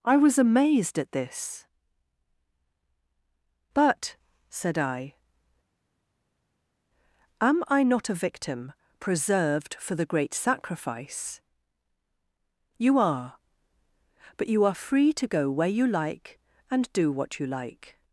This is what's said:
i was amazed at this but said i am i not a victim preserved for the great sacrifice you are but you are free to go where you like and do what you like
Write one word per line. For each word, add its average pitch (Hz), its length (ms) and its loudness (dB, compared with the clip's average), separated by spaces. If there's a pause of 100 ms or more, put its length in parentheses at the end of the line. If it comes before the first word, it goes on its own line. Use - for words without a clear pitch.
i 262 140 4
was 285 220 6
amazed 247 580 4
at 147 140 -4
this - 560 -8 (2000)
but - 400 2 (340)
said 165 300 -4
i 131 340 -6 (2250)
am 294 280 2
i 277 160 4
not 247 260 0
a 180 80 -4
victim 131 540 -8 (260)
preserved 165 760 0
for - 200 -8
the 160 140 -4
great 151 240 -2
sacrifice - 1080 -8 (1400)
you 262 180 2
are 139 400 -2 (1000)
but - 80 -4
you 214 180 2
are 196 80 2
free 285 480 2
to 254 60 -2
go 143 240 0
where 160 180 0
you 233 180 0
like 160 520 -4 (320)
and 254 220 -2
do 160 200 2
what 135 260 -6
you 147 60 -4
like 127 540 -10 (140)